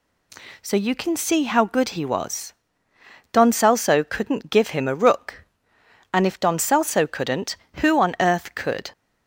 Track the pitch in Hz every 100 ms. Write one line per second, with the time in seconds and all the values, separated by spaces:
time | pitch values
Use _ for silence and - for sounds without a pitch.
0 | _ _ _ - - - - 202 208 262
1 | 339 330 - 330 254 226 220 254 254 175
2 | 139 101 - - - _ _ _ _ _
3 | - - _ 226 233 - 220 240 - 151
4 | 151 - 208 254 151 214 220 156 135 139
5 | 233 - - - _ _ _ _ _ _
6 | _ 185 190 - 175 165 - 294 320 190
7 | 151 - 127 135 - - _ - 311 311
8 | 185 - 185 175 - - - 110 - _
9 | _ _